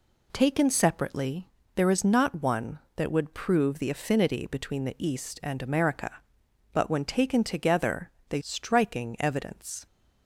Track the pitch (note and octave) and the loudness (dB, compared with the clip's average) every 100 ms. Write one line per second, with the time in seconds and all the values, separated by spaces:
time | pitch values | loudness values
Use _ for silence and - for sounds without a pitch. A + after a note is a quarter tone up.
0 | _ _ _ - C#4 C#4 C#4 - - - | _ _ _ 2 2 4 2 4 2 2
1 | - - C3+ D#3+ F3+ _ _ - F#3 F#3+ | -6 -2 -4 -6 -10 _ _ 0 2 4
2 | G3 A#3+ C#4 D#3+ C#3 A2+ A2 D3 _ - | 4 4 2 0 0 0 -4 -12 _ -6
3 | D#3 D#3+ D3 - - F3 C#3 C#3+ B2+ - | 0 0 -2 -8 2 4 4 0 -4 -6
4 | - G#3+ E3+ B2 - C3+ - C#3 C3 - | 0 2 4 0 -6 -8 -6 -4 -4 -4
5 | E3+ B2+ - - C#3+ C3+ B2+ D3+ E3 C3+ | -4 -4 -8 -10 -8 -6 -2 2 0 0
6 | - - _ _ _ _ _ E3 - D#3 | -10 -12 _ _ _ _ _ -2 0 0
7 | C#3+ - C4 B3 A3 E3 E3 E3+ A#2+ - | 0 0 2 2 0 0 2 2 2 -2
8 | - _ _ D3 - - - A#3 A3 B2 | -8 _ _ -6 -6 -10 2 2 2 -4
9 | A#2 A#2 D3+ C3+ - - - - - _ | -8 -2 -2 -2 -8 -12 -14 -14 -16 _
10 | _ _ | _ _